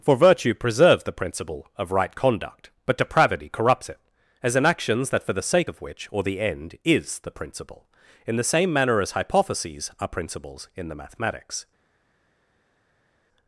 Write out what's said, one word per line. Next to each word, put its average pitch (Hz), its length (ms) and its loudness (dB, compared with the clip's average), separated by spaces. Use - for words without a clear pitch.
For 143 140 6
virtue 131 400 6
preserves 120 480 4
the 101 80 -6
principle - 560 -8
[of 90 140 -6
right 92 240 0
conduct,] - 560 -2
but 127 100 -2
depravity 107 520 0
corrupts 120 380 0
it; - 120 -16
as 120 140 -2
in 135 100 4
actions 131 460 0
that 113 120 0
for 110 120 -4
the 92 80 -2
sake - 280 0
of - 140 -12
which 71 300 -12
[or 101 100 -2
the 95 180 -2
end] 82 440 -4
is - 360 0
the - 120 -12
principle, - 560 -14
in 113 80 -2
the 120 80 0
same 175 280 2
manner 127 300 2
as 90 100 -2
hypotheses 90 760 -2
are 98 80 -4
principles 71 680 -10
in 87 120 -10
the 78 80 -10
mathematics. - 680 -8